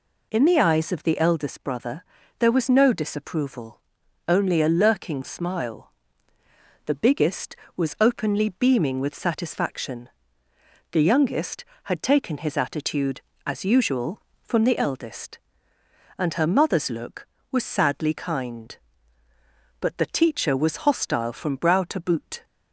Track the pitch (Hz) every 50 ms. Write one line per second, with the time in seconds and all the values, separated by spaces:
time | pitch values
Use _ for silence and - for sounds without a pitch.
0 | _ _ _ _ _ _ - 220 262 339 359 311 202 170 160 160 160 - 180 151
1 | - 165 160 - 160 170 170 151 - 135 - - _ 151 127 120 - 123 127 175
2 | _ _ _ _ _ _ _ _ 240 233 226 262 - - 254 269 277 269 214 -
3 | 151 - - 143 _ - - 160 147 135 - 123 113 113 - _ _ _ _ _
4 | _ _ _ _ _ - 175 196 202 185 180 160 151 160 165 170 - 220 214 -
5 | - - 151 135 131 - - - 170 175 190 175 131 117 110 - - _ _ _
6 | _ _ _ _ _ _ _ _ _ _ _ _ _ _ _ _ _ - 143 _
7 | - 254 285 - 147 170 - - - _ - - - - _ - 170 151 - _
8 | 214 247 - - 220 214 202 202 214 214 - _ 247 254 262 226 160 135 131 131
9 | 135 143 - - - 180 156 - 175 - - - - - _ - - - 127 120
10 | 123 - _ _ _ _ _ _ _ _ _ _ _ _ _ _ _ _ - 156
11 | 147 170 240 285 285 - - 147 175 - - - - _ _ _ _ - 185 -
12 | - - 277 285 - - 151 139 - 156 - 147 127 - - 156 - - - 143
13 | 139 135 135 - _ _ _ _ _ 143 131 - - 185 233 262 - - 135 123
14 | 120 147 208 _ _ _ _ _ _ _ - 220 220 247 254 - 233 147 135 -
15 | 131 113 - - - - - _ _ _ _ _ _ _ _ _ _ _ _ _
16 | _ _ - - 185 170 - - 160 160 185 254 311 302 - 151 - - 117 113
17 | 120 - _ - - _ _ _ _ _ - 254 - - - - 170 147 143 _
18 | 160 151 160 - - - 165 135 127 123 120 117 110 113 - _ _ _ _ _
19 | _ _ _ _ _ _ _ _ _ _ _ _ _ _ _ _ - 160 _ -
20 | 151 - - - 330 330 - - - - 135 131 147 160 - - - 294 269 -
21 | - _ 156 120 117 117 117 - - 151 139 131 - 165 180 190 180 - - 185
22 | - - 170 156 _ _ - - _ _ _ _ _ _